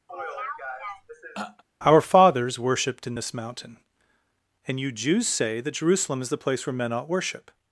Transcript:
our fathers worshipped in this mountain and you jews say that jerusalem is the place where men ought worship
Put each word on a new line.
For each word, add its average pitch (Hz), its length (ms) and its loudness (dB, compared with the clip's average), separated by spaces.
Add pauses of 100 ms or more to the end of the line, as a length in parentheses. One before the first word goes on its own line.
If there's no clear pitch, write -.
(1800)
our 151 160 8
fathers 131 600 6
worshipped 123 480 -2
in 120 80 -6
this 117 200 -6
mountain 117 460 -12 (880)
and 131 140 -4
you 135 100 -4
jews 143 380 0
say 113 320 0
that 139 120 -4
jerusalem 160 500 2
is 127 60 -6
the 147 80 0
place 135 300 -2
where 135 80 -4
men 120 180 -2
ought 127 160 -4
worship - 440 -4 (200)